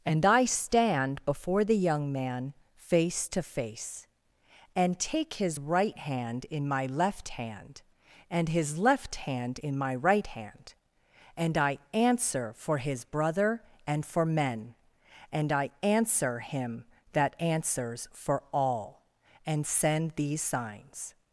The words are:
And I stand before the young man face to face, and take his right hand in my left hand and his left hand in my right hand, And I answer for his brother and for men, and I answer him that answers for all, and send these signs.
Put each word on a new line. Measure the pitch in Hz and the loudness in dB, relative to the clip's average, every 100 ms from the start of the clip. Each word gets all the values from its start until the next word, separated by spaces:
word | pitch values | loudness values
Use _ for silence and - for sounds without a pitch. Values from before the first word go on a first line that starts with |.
And | - 156 | 2 4
I | 190 240 | 6 6
stand | 247 - - 233 233 147 135 139 | 4 0 2 4 4 2 0 -2
before | - 143 - 190 | -2 -2 0 0
the | 214 214 | 4 2
young | 180 147 143 | 4 2 0
man | 135 131 123 131 - _ _ | -2 -4 -4 -8 -12 _ _
face | - 175 170 - - | 2 2 2 -2 -2
to | 190 | -4
face, | - - 113 113 - - - _ _ _ _ - - | -4 -6 -6 -10 -12 -14 -18 _ _ _ _ -20 -8
and | - 180 180 | 0 2 0
take | - 311 311 | -2 -2 -2
his | - 185 151 | -2 -2 -2
right | 143 175 214 - | 0 2 2 -2
hand | 143 131 120 120 - | -4 -4 -2 -6 -6
in | 156 143 | -4 0
my | 135 131 | 0 -2
left | 135 190 196 - | 0 0 -2 -12
hand | - 117 104 - - _ _ _ - _ | -10 -10 -10 -16 -20 _ _ _ -20 _
and | 170 165 | -2 2
his | 170 147 156 | 2 0 2
left | 226 277 - - | 2 2 -2 -8
hand | - 127 120 127 | -4 -4 -4 -6
in | 147 139 | -4 -2
my | 131 | -2
right | 127 160 208 - | 0 2 2 0
hand, | 117 104 - - - _ _ _ _ - - | -12 -14 -16 -20 -20 _ _ _ _ -18 -2
And | 165 160 | 0 2
I | 143 139 _ | 2 0 _
answer | 220 240 240 - 135 113 - | 2 4 4 0 -2 -4 -6
for | - 147 | -2 0
his | 139 131 | 0 -4
brother | - 151 156 165 208 233 - - - | -4 0 0 2 0 0 -8 -12 -2
and | 147 | -2
for | - 175 | 0 0
men, | 165 160 139 117 117 - _ _ _ - - | 2 2 0 -2 -10 -18 _ _ _ -20 -6
and | 151 151 | -2 2
I | 143 139 _ | 0 0 _
answer | 202 214 226 - 131 120 | 2 2 2 0 0 -2
him | - 139 123 117 - _ _ | -6 -4 -4 -6 -14 _ _
that | 151 139 - | 0 0 0
answers | 165 160 - - 120 117 - | 0 0 0 -4 -4 -6 -12
for | - - 139 - | -8 -2 -2 -2
all, | 147 131 120 101 - _ _ _ - | 0 0 -2 -6 -16 _ _ _ -12
and | - 151 147 | -2 -2 0
send | - 156 156 165 - | 0 2 2 -2 -2
these | 147 151 | -2 -2
signs. | - 131 113 104 - - - _ _ | -2 -4 -4 -10 -18 -16 -16 _ _